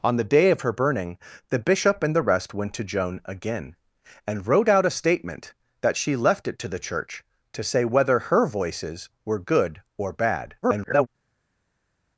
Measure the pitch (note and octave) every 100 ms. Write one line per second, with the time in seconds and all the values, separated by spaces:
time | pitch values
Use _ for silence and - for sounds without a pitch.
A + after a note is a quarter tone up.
0 | A#2+ A#2+ G#2+ C#3+ F#3 D#3 B2+ G#2+ C#3 A#2+
1 | F2 F2 - - _ B2+ A2 F#3+ G3+ G3+
2 | D#3 D#3+ A2+ F#2 - G2+ G2+ - G2+ G2
3 | F2+ F#2 - F#2+ G#2+ A2+ C#2 E2+ _ _
4 | _ - - G#2 F#2+ D#3 A3 G3 F3+ -
5 | E3 F3 F2 D#2 - _ _ _ A#2+ -
6 | - C3+ B2+ G3 - - G#2 F2+ - E2+
7 | - - _ _ _ - G#2+ C3 A#2+ B2+
8 | C3+ A#2+ - F#3 G#3 G2+ E2+ - E2 E2
9 | - _ - G#2+ F2+ D#3 F2+ D2+ _ -
10 | G2 E2+ A2+ E2 A#1+ - B3 G#2+ - -
11 | - _ _ _ _ _ _ _ _ _
12 | _